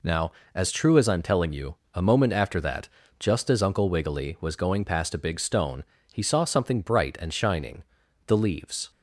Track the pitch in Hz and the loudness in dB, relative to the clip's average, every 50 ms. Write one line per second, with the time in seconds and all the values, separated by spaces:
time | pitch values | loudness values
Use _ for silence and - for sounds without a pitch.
0 | - 85 82 80 80 82 - - - _ _ 92 92 - - - - 156 160 151 | -2 0 0 0 0 -2 -6 -14 -20 _ _ -4 -4 -2 -2 2 4 6 6 6
1 | 117 110 95 87 82 - 101 90 85 80 73 71 69 69 - _ _ _ _ 90 | 6 4 2 0 2 2 2 2 2 0 -2 -6 -8 -10 -12 _ _ _ _ 0
2 | 90 98 117 135 139 120 95 104 101 - - 87 73 71 64 - - - _ _ | 4 4 6 6 4 4 2 0 0 0 0 -2 -2 -2 -4 -6 -10 -14 _ _
3 | _ _ _ _ - 104 110 120 - - 131 110 101 95 92 - 101 95 87 82 | _ _ _ _ 0 0 0 0 2 0 2 2 2 0 2 0 0 2 0 0
4 | 76 78 73 71 67 71 82 _ - 80 76 - 90 90 95 101 101 - 90 82 | -2 -2 -4 -4 -6 -6 -8 _ -6 -6 -4 -2 -2 0 0 -2 -2 -2 -2 -2
5 | 82 - - 73 - 82 82 82 - - - 107 82 69 65 65 - _ _ _ | -2 -4 -6 -6 -4 -6 -4 -4 -4 0 0 0 0 0 -4 -10 -12 _ _ _
6 | _ _ _ - 101 - - 151 170 - - 135 123 - 131 110 - - 113 113 | _ _ _ -6 -2 0 0 0 0 2 0 0 0 0 -2 -4 0 0 0 0
7 | 76 69 - - 82 80 - - - 107 92 80 69 55 53 - - _ _ _ | 0 0 -4 -8 -8 -8 -4 -2 0 0 0 0 -4 -8 -12 -16 -18 _ _ _
8 | _ _ _ _ _ - 110 107 110 104 82 71 - - - - - - _ _ | _ _ _ _ _ 0 2 2 2 0 -2 -4 -8 -10 -10 -10 -10 -12 _ _